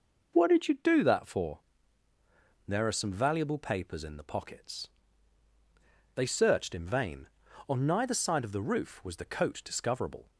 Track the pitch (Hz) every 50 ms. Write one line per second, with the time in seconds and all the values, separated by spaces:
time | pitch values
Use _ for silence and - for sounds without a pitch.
0 | _ _ _ _ _ _ _ 330 339 349 349 330 - - 285 - _ 330 330 302
1 | 202 127 104 90 95 - - 98 87 78 73 - _ _ _ _ _ _ _ _
2 | _ _ _ _ _ _ _ _ _ _ _ _ _ - 98 104 113 110 101 -
3 | - 104 92 95 127 143 160 165 156 143 151 143 - - 110 95 87 - - 80
4 | 76 76 76 73 - - - 104 - - - - _ - - - - - _ _
5 | _ _ _ _ _ _ _ _ _ _ _ _ _ _ _ _ _ _ _ _
6 | _ _ _ 127 131 127 - - 226 220 139 87 - - - 87 85 87 117 135
7 | 127 87 71 67 67 - _ _ _ _ - - - - 139 131 135 147 170 208
8 | 262 247 240 - - - 170 147 120 104 98 101 101 131 - 160 - - - -
9 | - 92 87 - - _ - - 180 151 - - - - - - - 120 123 -
10 | 107 78 - - - _ _